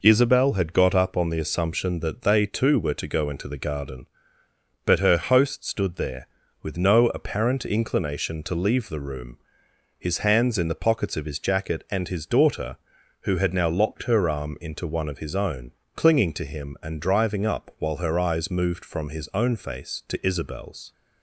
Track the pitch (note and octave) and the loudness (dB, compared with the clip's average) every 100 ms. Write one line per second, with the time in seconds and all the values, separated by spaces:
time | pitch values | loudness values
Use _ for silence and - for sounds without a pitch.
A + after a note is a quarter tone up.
0 | G#2+ A2 A#2+ B2+ C3+ G2 D#2+ - F#2 F#2+ | 6 6 4 4 2 0 0 4 4 4
1 | F#2 F#2 E2+ E2 D2+ - E2+ E2+ F#2 F2 | 2 0 0 -2 -2 -2 -2 -2 -2 -2
2 | D#2+ D2 G2+ G#2+ G#2 - C3+ C3+ D#2 D2 | -4 -2 0 2 0 0 2 2 0 -4
3 | D#2 D#2+ D2 D2 C#2+ C#2+ - D2 C#2 C2 | -2 -2 -2 -4 -8 -6 -4 -4 -6 -10
4 | - _ _ _ _ _ _ _ - E2+ | -14 _ _ _ _ _ _ _ 2 4
5 | F#2+ E2+ - B2+ C#3+ - - - G2 E2+ | 4 2 4 4 4 -4 -8 -2 -2 -2
6 | C#2+ B1+ - _ _ _ D#2+ D#2+ F#2 A2+ | -6 -6 -12 _ _ _ -6 0 4 6
7 | A#2+ - - G#2 A#2 C3 - A2 A2+ A2+ | 4 0 -4 0 0 0 0 -2 0 0
8 | D#2 C#2+ - D#2+ - E2+ G2 B2 - D#2 | 0 -4 -4 -6 -4 0 2 0 -2 -6
9 | C#2 C2 A#1+ A#1 _ _ _ _ _ _ | -6 -8 -10 -16 _ _ _ _ _ _
10 | - - G#2+ A2 B2 G#2+ E2 - A2+ A2+ | -6 -2 2 4 2 0 -2 0 0 0
11 | - F2 D2+ C#2+ - F#2+ - D#2+ - G2 | -2 -4 -6 -4 0 0 0 -6 -2 -4
12 | F2+ F2+ - A#2+ D3+ - B1 B1+ _ _ | -2 -6 0 4 4 2 -8 -10 _ _
13 | _ _ - F2 F#2+ F#2 E2+ F2 G#2 - | _ _ -2 0 0 2 0 2 0 -2
14 | - A2+ F2 D2 D2+ - D#2+ D#2 D#2+ D#2+ | 0 2 2 -2 -4 -6 -8 -6 -4 -2
15 | D2+ C#2+ D2+ F#2 G2 C2 B1 _ _ - | -4 -6 -4 -2 -2 -4 -10 _ _ 2
16 | D#3+ D3+ F2+ - C#2+ D2+ C#2+ C#2 D#2 D#2 | 4 4 2 -2 -6 -6 -8 -8 -8 -4
17 | F#2 G2+ A2+ G2+ G#2+ D2 - _ D#2 D2+ | 0 2 2 0 -2 -4 -8 _ -2 -2
18 | E2+ E2+ F2+ E2 - F2+ F2+ F2 - D#2+ | 0 0 0 0 -2 0 0 -2 -6 -6
19 | D2+ D#2 D2 G2 B2 A#2 - B1+ - - | -4 -6 -4 0 0 0 -4 -8 -8 -12
20 | - - F#2+ F2 C#2+ A#1+ - - - _ | -8 -4 -2 -2 -4 -8 -10 -16 -20 _
21 | _ _ | _ _